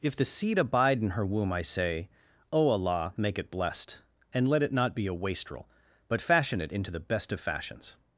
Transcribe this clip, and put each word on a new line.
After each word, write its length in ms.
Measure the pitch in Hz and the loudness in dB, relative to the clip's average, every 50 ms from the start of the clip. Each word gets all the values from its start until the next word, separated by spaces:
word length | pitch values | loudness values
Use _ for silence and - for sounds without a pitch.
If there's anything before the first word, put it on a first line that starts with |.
If 140 | - 147 - | -2 -4 0
the 100 | - 135 | 2 2
seed 320 | - - - 208 214 220 | 2 2 0 0 0 2
abide 440 | 190 160 113 - 123 127 135 139 120 | 0 0 2 4 4 4 4 4 4
in 100 | 110 101 | 2 0
her 140 | 90 113 101 | 0 0 0
womb 280 | 95 101 107 104 95 90 | 0 2 0 2 2 0
I 80 | 90 | 0
say, 480 | 85 - - 95 90 85 82 80 90 - _ _ _ _ _ _ _ _ | 0 0 0 0 2 2 0 -2 -4 -8 _ _ _ _ _ _ _ _
'O 180 | - 156 156 143 | 2 4 4 4
Allah 440 | 113 98 92 90 90 85 80 85 - | 4 4 2 0 0 0 -2 -4 -2
make 220 | - 107 104 95 | 0 0 0 0
it 140 | 101 85 - | -2 -6 -6
blessed 480 | - 92 90 82 - - - - - - _ _ _ _ _ _ - | -4 -2 -2 -2 -2 -6 -10 -10 -14 -16 _ _ _ _ _ _ 0
and 140 | 127 127 | 0 2
let 160 | 131 147 151 143 | 4 4 2 2
it 100 | - 139 | 2 2
not 220 | 127 123 120 87 | 0 0 0 0
be 120 | 117 101 | -2 -2
a 60 | 95 90 | -2 -2
wastrel, 560 | 87 92 98 92 - - - 73 60 - _ _ _ _ _ _ _ _ | -2 -2 -4 -2 -4 -6 -8 -10 -12 -14 _ _ _ _ _ _ _ _
but 140 | _ 113 113 | _ -4 -2
fashion 420 | - - 170 143 139 - 127 95 | 2 2 2 2 2 0 -2 -2
it 100 | 80 78 | -2 -2
into 200 | - 101 95 - | -4 -4 -4 -4
the 80 | 85 82 | -6 -8
best 340 | - _ 117 101 - - 104 | -4 _ -2 -2 -2 -4 -6
of 80 | 92 | -6
fashions!' 540 | - - 78 65 - - 57 62 - - - _ _ _ _ | -4 -6 -6 -4 -8 -10 -12 -14 -16 -18 -18 _ _ _ _